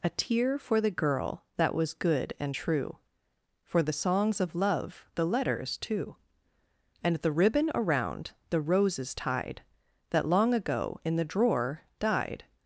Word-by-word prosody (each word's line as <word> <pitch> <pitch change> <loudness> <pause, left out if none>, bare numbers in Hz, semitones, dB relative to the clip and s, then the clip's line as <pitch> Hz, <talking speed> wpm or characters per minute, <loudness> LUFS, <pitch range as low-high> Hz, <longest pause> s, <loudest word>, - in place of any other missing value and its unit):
A 175 - +2
tear 245 +7 +1
for 225 -6 +1
the 215 -1 +2
girl 150 -6 -1
that 165 -2 +2
was 160 -1 0
good 160 -5 0
and 140 -1 -3
true, 145 0 -2 0.7
For 170 -1 +2
the 155 0 -1
songs 190 +6 +1
of 175 -2 -1
love 195 0 -1
the 165 - +1
letters, 245 +10 0
too, - - -4 0.9
And 170 -1 +2
the 160 +1 0
ribbon 220 - +4
around - - -1 0.2
the 165 -2 +1
roses 175 -5 +1
tied - - -4 0.5
That - - +2
long 210 +8 +4
ago 230 -5 -2
in 165 0 -1
the 165 0 +1
drawer 155 - +1 0.2
died. 215 0 -1
175 Hz, 150 wpm, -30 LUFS, 160-215 Hz, 0.9 s, ribbon